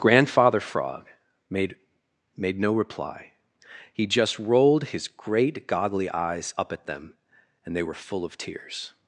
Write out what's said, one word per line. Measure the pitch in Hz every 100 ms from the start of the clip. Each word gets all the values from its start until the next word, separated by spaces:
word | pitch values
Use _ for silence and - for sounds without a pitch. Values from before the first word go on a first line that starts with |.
Grandfather | 110 123 143 - 123 107
Frog | - - 67 67 - _ _ _ _
made | 98 95 - _ _ _ _ _ -
made | 92 95
no | 104
reply. | 110 104 - 76 73 - _ _ _ - - -
He | - 104
just | 120 110 -
rolled | 107 123 139 151
his | 143 82 -
great | - - 110 135 156 -
goggly | 90 101 98 92
eyes | 85 85 85 82 -
up | 90
at | 90 -
them, | 71 78 _ _ _ _ _
and | -
they | 85
were | 82
full | 78 - 98
of | 85 -
tears. | - - - - - _